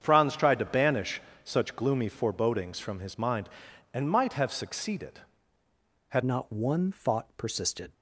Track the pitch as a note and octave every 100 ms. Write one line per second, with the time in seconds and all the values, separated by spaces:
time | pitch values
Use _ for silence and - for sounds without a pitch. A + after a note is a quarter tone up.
0 | - D#3 D3 - D3 B2 G#2 C3 D3 B2+
1 | F#2 - - - - C3 A2+ - C3 C3+
2 | A2 - A2+ G2 A2+ A2 F2+ - - G2
3 | F#2+ - A#2 A2+ F#2+ - - - _ C3+
4 | C#3+ G#3+ C4 - C3 - - - - G3+
5 | C#2+ - - _ _ _ _ _ _ _
6 | _ C3+ B2+ B2 - G#2+ A#2+ D#3+ F#3 -
7 | - A2+ - - A2+ - F#2 - F#2 _